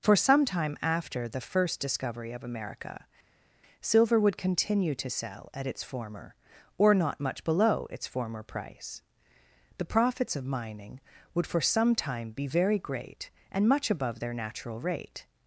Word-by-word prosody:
For 210 0 +7
some 275 +8 +6
time 155 - -2
after 160 -7 -1
the 130 +3 -6
first 185 +4 0
discovery 120 -4 -3
of 120 - -9
America, 115 -4 -9 0.7
silver 225 0 +5
would 205 -2 +4
continue 185 -2 +1
to 130 0 -5
sell 115 -1 -5
at 135 0 -6
its 130 - -4
former, 110 -6 -9 0.4
or 210 +2 +8
not 165 -7 +1
much 135 - -4
below 200 +7 +3
its - - -6
former 115 -3 -5
price. - - -10 0.7
The - - -3
profits 245 - +2
of 140 - -4
mining 115 -4 -7 0.4
would 175 -1 +1
for 170 - -1
some 225 +8 +4
time 120 - -3
be 140 +6 -5
very 185 +8 +2
great, 135 -6 -8 0.2
and 200 +3 +2
much 280 -1 +4
above 130 - -2
their 120 0 -4
natural 115 0 -6
rate. 180 +5 -5
145 Hz, 160 wpm, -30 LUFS, 120-200 Hz, 0.7 s, or